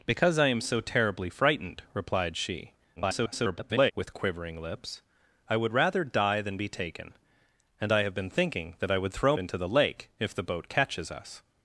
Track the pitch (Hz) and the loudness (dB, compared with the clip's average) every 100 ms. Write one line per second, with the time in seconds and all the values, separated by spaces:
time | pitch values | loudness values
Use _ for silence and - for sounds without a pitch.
0 | - 117 175 156 143 117 - 117 - 127 | -2 4 4 6 4 4 2 -2 2 4
1 | 107 92 90 - 143 156 87 - - 104 | 4 2 -6 2 2 4 -4 -10 -6 -6
2 | - 95 87 80 - 87 - _ _ - | 0 0 0 -2 -6 -6 -8 _ _ -4
3 | 101 95 113 - 110 87 - 120 131 - | -2 0 -4 0 -2 -2 -2 2 4 2
4 | 90 - 98 85 85 82 82 104 - - | -6 -4 -4 -4 -8 -8 -8 -8 -10 -16
5 | _ _ _ _ - 113 113 120 170 190 | _ _ _ _ -2 0 2 2 2 2
6 | 143 113 101 104 104 98 104 - 85 - | 0 2 2 2 -2 -4 -6 -4 -8 -8
7 | 85 - _ _ _ _ _ _ 104 107 | -16 -18 _ _ _ _ _ _ 2 2
8 | 101 95 95 - 180 95 82 - 95 95 | 2 -2 -4 0 0 -2 -8 -6 0 0
9 | 95 - 135 151 92 90 90 127 131 - | 0 0 0 0 -2 -4 0 2 2 -2
10 | - _ 107 - 95 85 - - 135 - | -18 _ -4 -4 -4 -6 -2 -2 0 -4
11 | 82 71 - - _ _ | -10 -12 -14 -20 _ _